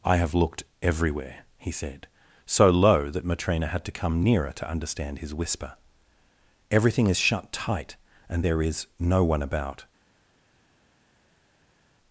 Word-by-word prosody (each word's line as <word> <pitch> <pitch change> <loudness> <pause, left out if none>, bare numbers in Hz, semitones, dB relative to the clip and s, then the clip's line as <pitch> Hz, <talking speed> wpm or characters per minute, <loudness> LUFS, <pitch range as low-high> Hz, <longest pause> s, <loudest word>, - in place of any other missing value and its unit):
"I 90 - +4
have 85 -3 0
looked 85 -3 0 0.2
everywhere," 75 -6 -2
he - - -8
said, - - -8 0.4
so 95 - +7
low 90 -6 +5
that - - -6
Matrena 85 -2 -2
had 90 +3 -5
to - - -7
come 85 0 -1
nearer 100 - +3
to - - -9
understand 80 -3 -5
his 75 -2 -10
whisper. 85 +1 -4 1.0
"Everything 110 +1 +4
is 90 - +3
shut - - +2
tight. - - -5 0.3
And 85 +1 -2
there 80 -3 +1
is 80 -1 -2
no 90 +2 +3
one 80 -3 +1
about." 70 -1 -6
85 Hz, 140 wpm, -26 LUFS, 75-90 Hz, 1.0 s, so